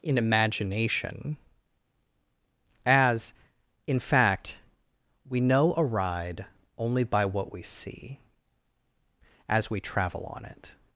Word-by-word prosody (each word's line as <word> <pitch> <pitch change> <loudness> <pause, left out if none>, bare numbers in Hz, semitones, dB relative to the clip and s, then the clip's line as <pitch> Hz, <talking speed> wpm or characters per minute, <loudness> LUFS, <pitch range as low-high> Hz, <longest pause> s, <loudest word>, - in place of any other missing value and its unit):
In 145 -7 0
imagination 110 +5 0 1.5
as 125 -3 +5 0.5
in 130 -3 0
fact 125 -6 +2 0.7
we 125 -1 -2
know 135 +7 +4
a 165 - +3
ride 90 - -4 0.3
only 120 +2 -1
by 105 -3 0
what 100 0 -4
we - - -12
see 135 +3 0 1.3
as 110 0 0
we 110 -3 -4
travel 95 -2 -5
on - - -14
it. - - -18
115 Hz, 105 wpm, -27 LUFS, 105-130 Hz, 1.5 s, as